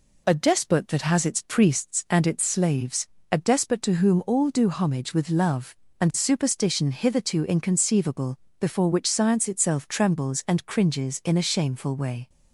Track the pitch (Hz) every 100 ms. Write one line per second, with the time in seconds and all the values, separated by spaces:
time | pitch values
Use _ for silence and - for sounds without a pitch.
0 | _ _ - 156 294 370 - 156 - 151
1 | 151 170 160 - - - 196 131 - -
2 | - 175 165 160 - - 180 139 127 -
3 | - - _ 170 196 269 - 233 - 170
4 | 196 180 185 254 294 262 220 160 175 131
5 | 127 165 156 165 180 131 131 - - _
6 | 175 - - 277 277 - 190 - 143 135
7 | 247 247 - 170 - 175 190 180 - 214
8 | 160 139 131 131 - _ 185 - 175 175
9 | - - 220 226 214 196 180 147 - -
10 | 208 156 135 135 - 175 - - 180 139
11 | 131 131 - 170 170 - 143 127 143 135
12 | 135 120 123 _ _